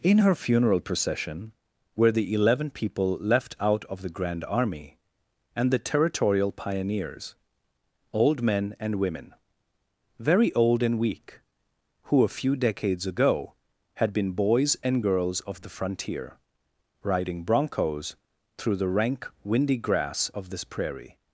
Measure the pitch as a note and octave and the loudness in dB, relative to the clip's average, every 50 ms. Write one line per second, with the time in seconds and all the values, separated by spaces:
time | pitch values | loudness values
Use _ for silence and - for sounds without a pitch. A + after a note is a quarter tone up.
0 | - F3+ G#3 G#3+ G3+ G3+ F3+ - - - A#2+ A#2 A#2+ A2+ G2 F2+ - - F2+ - | 4 6 6 6 6 4 4 2 0 2 2 4 4 4 2 2 0 -2 -4 -2
1 | - - D#2 - - E2 D#2 E2 A2 A2 _ _ _ _ _ _ _ _ _ G#2+ | -2 -2 -4 -4 -6 -8 -8 -8 -10 -12 _ _ _ _ _ _ _ _ _ 4
2 | A2+ A#2 A2 A2+ G#2 F2+ G#2+ G#2+ G#2 A2 B2 C3+ D3+ D3 _ - A#2+ G#2 _ - | 4 4 4 2 0 0 2 4 4 4 4 2 -2 -8 _ -6 -6 -4 _ 0
3 | F#2+ F#2+ F#2 - F#2 G#2 A#2 B2+ - - - - G2+ G#2+ G#2+ G#2 - - G2 F#2 | 0 0 0 -2 0 2 0 0 0 -4 -8 -2 2 2 2 0 -2 -8 -10 -8
4 | F#2+ F2+ E2 - F#2 F2 F2 E2+ - - F#2+ A#2 B2+ G#2+ E2+ D2 D2 C#2 _ _ | -8 -8 -4 -4 -4 -4 -4 -6 -6 -4 -2 -2 -2 -2 -4 -8 -12 -16 _ _
5 | _ _ _ _ _ _ _ _ _ _ _ A#2 B2 B2+ B2+ B2 _ - - D3 | _ _ _ _ _ _ _ _ _ _ _ -2 0 2 0 0 _ -2 0 0
6 | D#3 E3 - - B2+ G#2 G2+ G2 G2 G2+ - - - G2+ G2 G2 F#2+ G2 G#2+ G#2 | 0 0 0 0 0 2 2 2 0 -2 -4 -6 -8 -6 -4 -4 -2 -2 -4 -4
7 | E2+ D2 C#2+ - - - - _ _ _ _ _ _ _ _ _ _ _ _ _ | -4 -6 -10 -12 -16 -16 -18 _ _ _ _ _ _ _ _ _ _ _ _ _
8 | _ _ - G#2+ A#2 C#3+ D#3 C3 A#2 A2+ G#2 G2+ G2+ G2+ - _ A2 G#2+ G#2+ G2 | _ _ 0 2 2 2 2 2 0 0 2 2 -2 -2 -6 _ -4 -4 0 0
9 | G2 F2+ E2 C#2+ B1+ - - _ _ _ _ _ _ _ _ _ _ _ _ _ | 0 -2 -2 -6 -12 -16 -20 _ _ _ _ _ _ _ _ _ _ _ _ _
10 | _ _ _ - A2+ C3+ E3+ G#3 A#3+ G3+ - A#2+ A#2 A#2 A#2+ A#2 A#2+ A#2 A#2 A2 | _ _ _ -4 0 2 4 4 4 4 4 4 4 4 4 2 2 0 0 0
11 | A#2 A#2 A#2+ - _ - - - _ _ _ _ _ _ _ _ _ _ _ _ | 0 -2 -2 -4 _ -20 -20 -20 _ _ _ _ _ _ _ _ _ _ _ _
12 | _ - D3 C3+ A#2 G2 - - - C3 C#3 C3 B2+ A2 G#2 - - G2+ F#2+ F2+ | _ 2 4 6 6 4 2 -2 -2 -2 0 0 0 -2 -2 0 -2 -2 -2 -2
13 | F2+ F#2+ F2 A#2 C3 C#3 G2 D2 C2+ - _ _ _ _ _ _ _ _ _ - | -4 -6 -2 2 2 2 2 0 -4 -10 _ _ _ _ _ _ _ _ _ -2
14 | A#2 G#2 F#2+ G#2+ G2+ F#2+ F2+ F#2+ G2+ G#2 A2+ B2+ C#3+ C#3+ - - - B2+ C3 B2 | -2 0 0 0 0 0 0 0 2 2 4 2 2 0 -2 -2 -2 -2 -2 0
15 | G#2+ G2+ F#2+ F#2 F2+ F#2 F2+ - - - - - - F#2 - - F#2+ F#2 G2 - | 2 2 2 2 0 -2 -4 -4 -8 -8 -10 -10 -12 -16 -8 -6 -6 -6 -4 -6
16 | - - E2+ C#2 B1+ C2 - _ _ _ _ _ _ _ _ _ _ _ _ _ | -6 -8 -6 -8 -8 -12 -16 _ _ _ _ _ _ _ _ _ _ _ _ _
17 | - G2+ F#2+ F2+ F#2 F2+ F2 F2 E2+ G2 A2 B2+ D3+ D3 - - F2 D#2+ D2+ D2 | -4 -2 -2 0 -2 -4 -6 -6 -2 0 0 0 0 -2 -2 -2 -2 -2 -2 -6
18 | D#2 - - _ _ _ _ _ _ _ _ - - A#2 G2+ F#2 F#2+ F#2 F#2 G2+ | -8 -12 -14 _ _ _ _ _ _ _ _ -6 -2 -2 -2 0 0 0 0 0
19 | A2 B2 C3+ B2+ - - _ _ _ G2+ A2 B2 C#3+ C#3 C3+ A#2+ G#2+ A2 G2 E2 | 0 0 -2 -6 -10 -16 _ _ _ 0 0 2 2 0 0 -2 0 -2 0 0
20 | D2 C#2+ C#2+ - - - - G#2 F#2+ F#2 F#2 F2 - _ - - F#2 D#2 C#2 C2 | -2 -4 -4 -6 -6 -6 -6 -10 -8 -8 -10 -10 -10 _ -6 -6 -6 -6 -6 -10
21 | A#1+ - - _ _ _ | -14 -18 -20 _ _ _